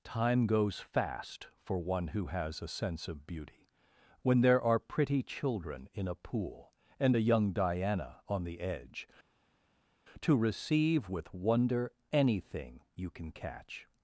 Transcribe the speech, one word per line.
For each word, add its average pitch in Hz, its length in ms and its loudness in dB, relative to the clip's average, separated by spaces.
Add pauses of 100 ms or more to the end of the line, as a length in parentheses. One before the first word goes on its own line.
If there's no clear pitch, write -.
Time 120 440 2
goes 104 320 2
fast - 680 -4 (160)
for 95 160 -2
one 87 300 -2
who 92 180 -4
has 80 340 -4
a - 60 -8
sense 87 400 -6
of 76 200 -10
beauty, - 400 -12 (560)
when 127 180 4
there 127 200 6
are 113 180 4
pretty 139 440 0
children 80 680 -6
in 95 140 -4
a 90 80 -2
pool - 580 -6 (260)
and 131 160 4
a 117 80 4
young 110 300 4
Diana 90 760 -2
on 95 160 -2
the 85 160 -8
edge, 71 480 -6 (1120)
to 151 160 4
receive 147 720 2
with 87 240 -6
wonder 120 600 2 (200)
anything 98 680 0 (140)
you 90 160 -6
can 82 220 -10
catch! - 540 -12 (160)